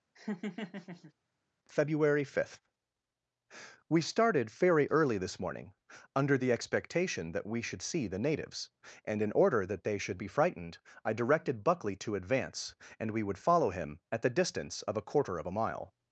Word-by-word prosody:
February 150 -1 +3
fifth. 135 - -3 1.3
We 165 +2 +4
started 175 - +3
very 150 +5 +4
early 145 -9 +4
this 95 -2 -5
morning, - - -7 0.4
under 140 +1 +5
the 130 -1 +1
expectation 120 - 0
that 85 - -5
we 115 +3 -3
should 100 - -6
see - - -2
the - - -6
natives, - - -2 0.3
and 110 0 -2
in 105 - +1
order 190 - +5
that 100 -2 -6
they 105 - -1
should 95 - -5
be - - -7
frightened, 85 -1 0 0.3
I 110 - +1
directed 120 -1 +1
Buckley 110 - +1
to 105 +1 -4
advance, 105 +6 -2 0.2
and 110 -1 -3
we 110 0 -1
would 100 -1 -4
follow 170 0 +5
him 75 +3 -8
at 115 - -2
the 130 - +1
distance 185 -1 -1
of - - -3
a - - -6
quarter - - +1
of - - -7
a - - -5
mile. - - -3
120 Hz, 165 wpm, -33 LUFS, 105-155 Hz, 1.3 s, under